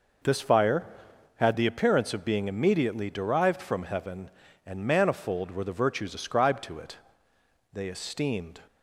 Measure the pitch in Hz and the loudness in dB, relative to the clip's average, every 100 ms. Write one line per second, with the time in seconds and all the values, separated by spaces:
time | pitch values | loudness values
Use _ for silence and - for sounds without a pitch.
0 | _ _ - 135 - 113 107 151 - - | _ _ 0 0 6 6 6 2 -2 -20
1 | - - _ _ 113 113 117 - 233 170 | -20 -20 _ _ 2 4 0 2 2 2
2 | 110 110 101 104 98 98 170 190 120 107 | 0 -4 0 0 0 0 2 2 0 -2
3 | 101 101 98 147 185 185 - 98 90 95 | -6 -4 -2 2 2 0 -4 -4 -2 -6
4 | 95 92 92 _ - _ - 95 107 165 | -6 -12 -14 _ -20 _ -12 -8 0 2
5 | 196 - - 90 92 92 98 92 131 - | 2 0 -4 -4 -4 -4 -6 0 -2 0
6 | 98 98 - 120 135 131 - 80 76 - | -8 -8 -2 2 2 0 -8 -12 -14 -18
7 | _ _ _ _ _ _ _ 101 95 90 | _ _ _ _ _ _ _ -8 -8 -8
8 | - - 147 107 82 82 - _ | -10 -4 -2 -2 -6 -16 -20 _